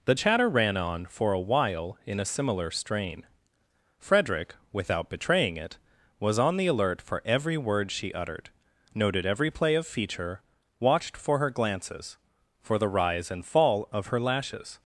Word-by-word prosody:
The 125 Hz, -, +5 dB
chatter 230 Hz, -, +4 dB
ran 110 Hz, -, +3 dB
on 85 Hz, -1 st, -4 dB
for 105 Hz, +1 st, -1 dB
a 95 Hz, -, 0 dB
while 95 Hz, -, 0 dB
in 100 Hz, 0 st, -4 dB
a 100 Hz, -, -2 dB
similar 95 Hz, -, -2 dB
strain. 100 Hz, -6 st, -4 dB, 0.7 s
Frederick, -, -, +2 dB, 0.2 s
without -, -, -2 dB
betraying 80 Hz, -, +2 dB
it, 80 Hz, -, -11 dB, 0.4 s
was 105 Hz, +2 st, +1 dB
on 160 Hz, +7 st, +4 dB
the 190 Hz, -1 st, +1 dB
alert 100 Hz, -, +1 dB
for -, -, -5 dB
every 145 Hz, +8 st, +1 dB
word 105 Hz, -7 st, -1 dB
she -, -, -4 dB
uttered, -, -, -8 dB, 0.4 s
noted 100 Hz, -3 st, +1 dB
every 150 Hz, +11 st, +1 dB
play 160 Hz, -1 st, +2 dB
of 160 Hz, 0 st, 0 dB
feature, 95 Hz, -, -5 dB, 0.4 s
watched -, -, +2 dB
for 145 Hz, -1 st, +1 dB
her 145 Hz, -1 st, +2 dB
glances, 110 Hz, -7 st, -4 dB, 0.4 s
for 110 Hz, -, 0 dB
the 105 Hz, 0 st, +1 dB
rise 85 Hz, -3 st, 0 dB
and 90 Hz, -1 st, -8 dB
fall 155 Hz, -10 st, +4 dB
of 105 Hz, -1 st, -4 dB
her 120 Hz, +2 st, 0 dB
lashes. 130 Hz, +2 st, -3 dB
105 Hz, 165 wpm, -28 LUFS, 95-140 Hz, 0.7 s, The